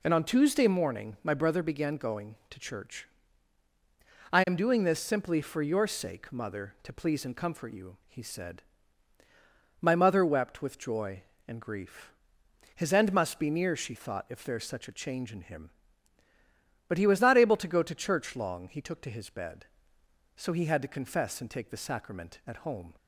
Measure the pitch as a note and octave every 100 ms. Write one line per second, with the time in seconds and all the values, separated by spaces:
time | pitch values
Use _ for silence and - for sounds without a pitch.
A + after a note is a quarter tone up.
0 | D#3+ E3 D#3+ B3 C#4+ - A#3 F#3 D#3 A2
1 | G#2+ G#2 - C#3+ D#3+ E3 D#3+ C#3+ D3 D3
2 | A#2+ G#2+ G#2 A2 _ - - G#2+ - -
3 | - _ _ _ _ _ _ _ _ _
4 | _ - - F3+ F#3 F3 A3 A#3+ F3+ D#3+
5 | - G#3+ F#3 D#3+ - D#3+ D3 F#3 G#3+ -
6 | F2+ F2+ - B2 G#2+ G2+ G2+ _ - -
7 | E3+ D3 C3 A#2+ E3+ D#3 A#2 G#2+ F#2 F#2
8 | _ - A2 - F2 E2+ _ _ _ _
9 | _ _ _ _ _ _ _ _ E3+ E3+
10 | F#3 F#3+ F3 C#3 B2 - C3+ - - A2
11 | G2+ F#2+ _ _ - A#2 A2 G#2 F2 -
12 | - _ _ _ _ _ _ - D#3 F#3+
13 | G#3+ F#3 D#3+ - D3+ D#3+ F3+ D#3+ - A#2
14 | - G2 - B2+ - A#2 - B2 - -
15 | - C3 A#2+ G#2 F2 E2 D2+ _ _ _
16 | _ _ _ _ _ _ _ _ _ E3+
17 | G3+ F#3+ B3 B3+ A#3 G#3 F3 F3 E3 D#3
18 | - E3+ - B2+ G2 F2 F2+ D3 - E3+
19 | C3 A2 G2+ - E2+ - - _ _ _
20 | _ _ _ - - E3+ D#3+ D3+ C3+ C#3+
21 | B2+ F3+ A#2 - A#2 C3 A2 - - A#2+
22 | - F#2+ E2 - - A2+ D#3+ A2+ E2+ -